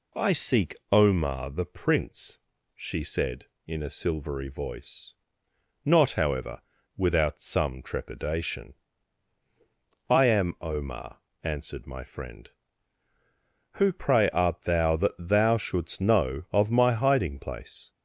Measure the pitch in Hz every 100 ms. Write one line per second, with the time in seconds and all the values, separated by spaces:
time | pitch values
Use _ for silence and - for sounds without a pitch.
0 | _ - 208 165 - 117 85 - _ 104
1 | 104 92 73 67 67 69 90 - - 147
2 | - - - - _ _ _ _ - 82
3 | 78 - 69 64 - _ - 82 73 -
4 | 90 78 71 69 69 71 67 60 - -
5 | - _ _ _ _ _ _ _ 143 165
6 | 135 - 76 65 62 58 _ _ _ -
7 | 92 82 76 - - 92 73 64 - 67
8 | - 60 76 82 - - 53 - _ _
9 | _ _ _ _ _ _ _ _ _ _
10 | _ 127 131 107 90 - 85 76 69 58
11 | - - _ _ 82 73 - 69 67 65
12 | - - 64 55 - _ _ _ _ _
13 | _ _ _ _ _ _ _ - 196 -
14 | - 123 101 85 90 85 - 85 80 80
15 | 98 - 85 104 113 113 - 90 80 -
16 | 98 107 67 67 - 101 104 120 123 113
17 | 135 139 85 69 - 58 - - - _